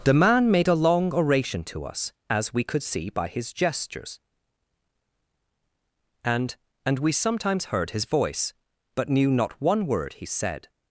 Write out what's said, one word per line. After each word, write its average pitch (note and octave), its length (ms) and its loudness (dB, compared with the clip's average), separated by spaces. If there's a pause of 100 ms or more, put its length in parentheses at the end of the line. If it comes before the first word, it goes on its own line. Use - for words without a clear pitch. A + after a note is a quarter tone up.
The C3+ 120 6
man A#3 340 6
made F3+ 180 4
a F3+ 60 4
long F3 400 2
oration C#3 520 2
to D2 200 -8
us, - 260 -8 (160)
as A2 280 -2
we A#2+ 80 2
could D3 180 -4
see F2 300 -6
by E2+ 160 -2
his - 260 -8
gestures; - 680 -4 (2000)
and A#2+ 300 -2 (320)
and C3+ 100 2
we D3+ 140 0
sometimes G3 540 -2
heard F#2 260 -2
his G#2+ 140 -4
voice, - 480 -2 (420)
but B2+ 140 -2
knew C#3 200 2
not B2 320 0
one G3 240 0
word F2+ 280 -2
he - 120 -14
said. E2+ 440 -6 (220)